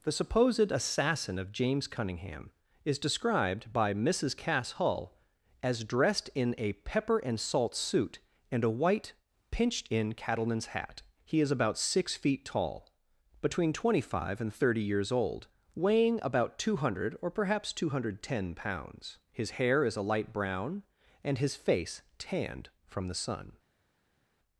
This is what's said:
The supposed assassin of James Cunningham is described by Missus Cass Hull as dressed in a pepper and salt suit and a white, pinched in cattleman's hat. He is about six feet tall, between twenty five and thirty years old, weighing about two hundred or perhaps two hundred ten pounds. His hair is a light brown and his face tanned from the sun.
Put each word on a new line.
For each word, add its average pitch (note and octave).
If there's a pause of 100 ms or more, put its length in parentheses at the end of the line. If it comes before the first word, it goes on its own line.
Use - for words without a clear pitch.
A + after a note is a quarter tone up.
The D#3
supposed A3
assassin C#3
of F#2+
James C3
Cunningham F#2+ (320)
is C#3+
described A2+
by G#2+
Missus C3
Cass D3
Hull C3 (460)
as A#2+
dressed C3
in A#2+
a G#2
pepper -
and A2+
salt -
suit - (320)
and A#2+
a A#2
white, E3 (380)
pinched -
in A2
cattleman's A2+
hat. - (200)
He -
is C#3+
about A#2
six -
feet -
tall, D2 (520)
between D#3
twenty G3+
five F#2+
and A2
thirty A#2
years G2+
old, G#2 (280)
weighing A3+
about A#2+
two G#3+
hundred A2+
or F3
perhaps G3+
two -
hundred A2
ten F#2+
pounds. - (120)
His A2
hair C3
is G#2+
a G2+
light G#2+
brown G2+ (420)
and C#3
his C3+
face - (160)
tanned - (160)
from F#2+
the F2+
sun. - (1080)